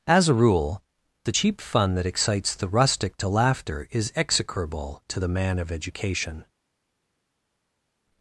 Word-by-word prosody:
As 170 +2 +7
a 150 - +6
rule 100 -6 +3 0.4
the - - -2
cheap 210 +1 +2
fun 95 -2 +1
that 90 0 -2
excites 100 +2 +1
the 100 - -5
rustic 110 -2 +2
to 100 - -3
laughter 105 - 0
is 115 0 -3
execrable 75 - -1
to - - -5
the 90 -2 -2
man 95 +1 -1
of 85 -1 -5
education. 85 -1 -5
95 Hz, 140 wpm, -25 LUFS, 85-115 Hz, 0.4 s, As